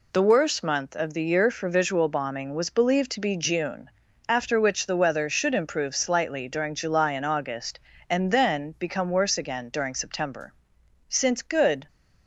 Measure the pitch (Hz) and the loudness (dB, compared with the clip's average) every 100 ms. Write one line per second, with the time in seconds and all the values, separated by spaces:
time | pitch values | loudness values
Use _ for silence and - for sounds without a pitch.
0 | _ 190 196 233 302 - 160 143 135 - | _ 2 6 6 4 0 -2 -2 -4 -6
1 | 160 156 160 175 226 - 185 180 180 185 | -4 -2 0 2 2 0 0 0 2 2
2 | 160 147 139 135 139 147 170 - 247 277 | 2 0 -2 -6 -6 -6 -2 2 4 4
3 | 262 - 202 185 151 170 147 55 - _ | 0 -4 -4 -2 -2 -2 -2 -8 -18 _
4 | _ _ - 240 - 226 214 196 - 180 | _ _ -2 -2 2 2 2 2 -2 2
5 | 175 151 151 - 294 247 160 160 139 - | 4 2 -2 0 0 0 -2 -4 -2 -2
6 | - 175 165 139 127 151 151 147 160 160 | 0 0 0 -6 -6 -4 -4 -4 0 2
7 | 156 135 147 151 131 117 - - _ - | 2 0 -2 -2 -2 -8 -10 -14 _ -20
8 | _ 180 185 247 240 147 147 160 175 196 | _ 0 2 4 2 0 -4 -8 -6 -4
9 | 180 180 196 - 147 127 120 151 135 131 | 0 2 2 -2 -4 -8 -6 -4 -4 -6
10 | - - 151 117 - _ _ _ _ _ | -8 -6 -6 -6 -16 _ _ _ _ _
11 | _ - 254 240 - 320 220 139 - _ | _ 0 0 0 -2 2 4 2 -6 _
12 | _ _ | _ _